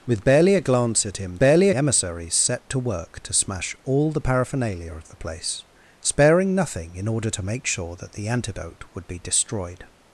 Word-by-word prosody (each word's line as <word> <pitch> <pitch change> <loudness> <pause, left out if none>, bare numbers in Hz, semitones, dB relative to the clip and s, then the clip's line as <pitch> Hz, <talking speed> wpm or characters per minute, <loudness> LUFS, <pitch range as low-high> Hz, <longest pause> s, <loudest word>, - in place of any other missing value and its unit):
With 120 -6 -2
barely 160 +9 +6
a 185 - +2
glance 120 -5 +2
at 100 -1 -8
him 95 -2 -10
barely 165 +9 +6
emissaries 90 - 0
set 125 0 +2
to 130 - -2
work 110 -10 -7
to - - -13
smash - - 0
all 145 +4 +1
the 155 0 -4
paraphernalia 120 - -3
of 80 +1 -17
the - - -23
place, - - -7 0.4
sparing 175 +6 +4
nothing 90 - -4
in 95 +4 -8
order 115 0 -3
to 105 -2 -5
make 110 +7 -7
sure 85 -2 -3
that - - -17
the 105 0 -9
antidote 100 -8 -7
would - - -13
be 90 -1 -12
destroyed. 90 0 -2
115 Hz, 190 wpm, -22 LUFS, 90-135 Hz, 0.4 s, barely